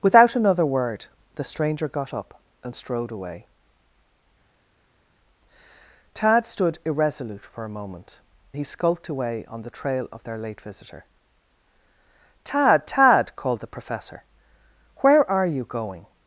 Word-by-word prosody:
Without 230 +4 +8
another 195 -8 +3
word 125 -6 -2 0.3
the - - -5
stranger 155 0 -1
got 140 -1 -6
up - - -10 0.2
and 125 0 -10
strode 120 -2 -4
away. 95 -5 -10 2.7
Tad 225 +2 +4
stood 180 -8 0
irresolute 145 -9 -2
for 115 - -12
a - - -9
moment, 100 -4 -13 0.3
he 145 - -5
skulked 170 +4 0
away 120 -6 -5
on 115 0 -12
the 120 - -12
trail 130 -3 -4
of 115 - -16
their 115 -1 -9
late 110 -1 -10
visitor. 105 -2 -13 1.4
"Tad, 285 -1 +4
Tad!" 270 -1 +6
called - - -3
the - - -11
Professor. - - -9 0.7
"Where 285 +1 +6
are 190 -1 +2
you 135 -7 -3
going?" 105 -8 -8
135 Hz, 130 wpm, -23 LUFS, 115-180 Hz, 2.7 s, Without